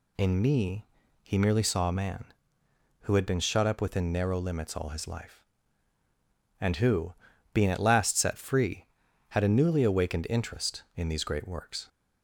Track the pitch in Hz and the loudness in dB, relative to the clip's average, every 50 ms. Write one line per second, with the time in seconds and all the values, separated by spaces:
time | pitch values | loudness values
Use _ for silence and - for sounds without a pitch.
0 | _ _ _ - 101 92 92 90 107 135 147 131 101 90 95 104 - _ _ _ | _ _ _ 0 2 2 2 2 2 2 2 2 0 -2 -4 -8 -10 _ _ _
1 | _ _ _ _ _ - 104 98 101 104 107 110 107 - - 98 90 87 87 95 | _ _ _ _ _ -2 0 2 4 4 4 2 0 0 0 0 0 0 0 -2
2 | 98 95 92 - - - - _ _ _ _ _ _ _ _ _ _ _ _ _ | -4 -4 -6 -10 -14 -18 -20 _ _ _ _ _ _ _ _ _ _ _ _ _
3 | - - 101 98 92 - 92 87 - - - 110 107 110 107 - 104 92 - 98 | -2 2 2 2 2 2 -2 -2 -2 0 0 2 2 2 0 -2 -4 -4 -2 -2
4 | 87 85 85 87 92 92 92 92 90 90 85 80 78 - - - 80 76 76 80 | -2 0 0 0 0 -2 -2 -2 -4 -4 -4 -6 -6 -8 -8 -8 -8 -8 -8 -10
5 | - 85 85 80 - - - _ _ _ _ _ _ _ _ _ _ _ _ _ | -8 -8 -10 -12 -12 -16 -20 _ _ _ _ _ _ _ _ _ _ _ _ _
6 | _ _ _ _ _ _ _ _ _ _ _ _ - 92 85 - 113 127 110 85 | _ _ _ _ _ _ _ _ _ _ _ _ -2 -2 0 2 2 2 2 2
7 | 80 87 - _ _ - _ _ _ _ _ 113 104 95 90 - 98 110 117 113 | -2 -6 -12 _ _ -20 _ _ _ _ _ 2 2 2 2 2 4 4 4 4
8 | 98 - - - - 92 - - - - 131 135 123 90 - - _ _ _ _ | 2 0 -2 0 -2 -2 -4 -6 -6 -2 0 0 0 0 -4 -10 _ _ _ _
9 | _ _ _ _ _ _ - 107 101 101 104 120 151 170 160 151 127 107 95 95 | _ _ _ _ _ _ 0 2 4 4 4 4 4 4 4 4 2 4 4 2
10 | 90 87 - 85 82 - 117 117 110 - - - - - - - - _ _ - | 2 0 0 -4 -4 -2 -2 -2 -2 -4 -10 -8 -8 -8 -8 -10 -20 _ _ -4
11 | 85 82 80 76 - - 78 76 - 92 90 76 - _ - - - _ _ _ | -2 -2 -2 -4 -4 -4 -4 -6 -4 -6 -10 -10 -10 _ -14 -14 -14 _ _ _
12 | _ _ _ _ | _ _ _ _